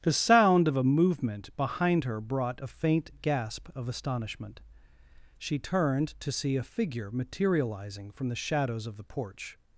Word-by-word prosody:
The 165 - +3
sound 190 -2 +7
of 155 - +2
a 130 - +2
movement 130 - +2
behind 165 +3 +1
her 110 -4 -4
brought 125 +2 -3
a 135 - -8
faint 160 +4 0
gasp 130 -8 -3
of 125 -2 -7
astonishment. 115 -4 -6 0.8
She 150 - -3
turned 150 -2 0
to 145 - -4
see 135 +1 -1
a 135 - 0
figure 120 - -5
materializing 115 - -2
from 130 +2 -5
the 120 - -5
shadows 120 -8 -2
of 110 -3 -10
the 105 - -13
porch. 115 -3 -9
135 Hz, 160 wpm, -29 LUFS, 115-155 Hz, 0.8 s, sound